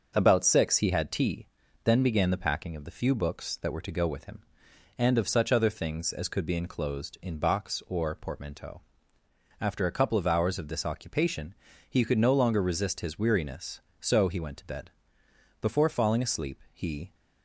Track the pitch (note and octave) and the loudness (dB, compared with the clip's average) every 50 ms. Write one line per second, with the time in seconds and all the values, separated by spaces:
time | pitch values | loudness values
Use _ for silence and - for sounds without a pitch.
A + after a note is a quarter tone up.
0 | _ _ - G#2+ F#2+ G#2 F#2+ F#2 - - - D3 G2+ - - - - F#2 F#2 E2 | _ _ 0 4 6 6 6 6 4 4 4 4 4 4 2 0 0 2 2 0
1 | D#2 - - - C#3 G#2+ E2 - - _ _ _ _ _ _ _ _ A#2 A2+ B2+ | 0 -2 -2 -2 0 0 -2 -4 -10 _ _ _ _ _ _ _ _ 2 4 4
2 | C3 B2+ G#2+ G#2+ F#2 F2 F#2 F2+ - D#2+ D2 D2 - F2 D#2+ D#2 C#2+ - - - | 4 2 4 4 2 2 0 0 0 -2 -2 -2 -6 -10 -10 -8 -10 -12 -8 -2
3 | A#2+ B2+ C3+ A2 F2+ E2 F2+ - - - - - - E2 C#2 D#2+ - - D#2+ E2+ | -2 0 0 2 0 -2 -2 -4 -10 -12 -10 -6 -6 -6 -6 -4 -8 -6 -2 0
4 | F2 E2 C#2+ C2+ - - - - - _ _ _ _ - - - - _ _ - | 0 0 -2 -6 -10 -14 -16 -16 -18 _ _ _ _ -20 -20 -20 -20 _ _ 0
5 | B2 B2+ B2+ A#2 G2+ - - A#2+ A2+ - C3 A#2 A2 G#2+ - - E2 D#2+ D#2 D#2+ | 2 2 4 2 0 2 2 2 2 4 4 4 4 2 0 -2 -4 -4 -4 -4
6 | E2 - - - F2+ - - G2 E2 D2+ F2 E2+ F2 F2 - - D#2 D2 C#2+ C#2 | -6 -6 -6 -6 -8 -4 -4 -4 -2 0 -2 -2 -2 -4 -4 -4 -2 -2 -2 -4
7 | C#2+ - - - - F#2 E2 D2+ E2 E2 F#2 G2+ - - - - - - F#2 F2 | -8 -10 -14 -10 -8 -8 -4 0 2 2 2 0 -2 -8 -10 -10 -8 -4 -4 -2
8 | E2 D#2 D#2 - - E2 D2+ - D2 D2 C#2+ - - - - - - _ _ _ | -2 -2 -4 -6 -6 -8 -8 -8 -8 -12 -10 -12 -12 -14 -14 -16 -20 _ _ _
9 | _ _ _ _ _ _ _ _ _ _ _ - A2+ G#2 - - G2 F2 - - | _ _ _ _ _ _ _ _ _ _ _ -4 -4 -4 -2 0 -2 -2 2 2
10 | C3+ - A2+ G#2 E2 F2 E2+ E2+ F2 F#2 F#2 - D#2 D2 D#2+ - - E2 D2+ - | 0 2 2 0 2 2 2 2 2 0 -2 -4 -6 -6 -8 -6 -4 -6 -6 -6
11 | - - - C#3+ E3+ E3+ - - D2+ E2 - _ _ - - - _ _ - B2+ | -10 -6 -2 0 0 0 -2 -6 -8 -10 -12 _ _ -20 -20 -20 _ _ 0 0
12 | A#2 A#2 B2+ A2 A2+ B2 C3+ C#3 B2+ A#2 A2 G#2 F#2 F2+ E2+ E2+ G2+ F#2 - - | 2 2 2 4 4 4 4 4 2 2 2 2 2 2 0 0 -2 -4 -4 -4
13 | - D#2+ D#2 - G#2+ A#2 A2+ F2+ D#2 C#2 C2 - - - - - _ _ _ _ | -6 -6 -4 0 2 2 2 2 0 -2 -8 -10 -12 -14 -14 -16 _ _ _ _
14 | - - B2+ A2+ G2 F2+ F2 F#2 D#2+ D2 C#2 - - - C#2+ C#2 - - _ _ | -2 2 4 4 4 2 0 -4 -6 -6 -8 -12 -10 -10 -10 -10 -10 -14 _ _
15 | _ _ _ _ _ _ _ _ _ _ _ _ - A2 - D3 D3+ D#3 - - | _ _ _ _ _ _ _ _ _ _ _ _ -4 0 2 2 2 2 2 2
16 | A2+ G#2+ A2 A#2+ B2+ A#2+ - - D2+ C#2 - _ - - _ - - E2+ D2+ C#2+ | 2 2 2 0 0 -2 -4 -4 -6 -6 -8 _ -18 -20 _ -6 -4 -4 -4 -4
17 | E2 - _ _ _ _ _ _ | -8 -12 _ _ _ _ _ _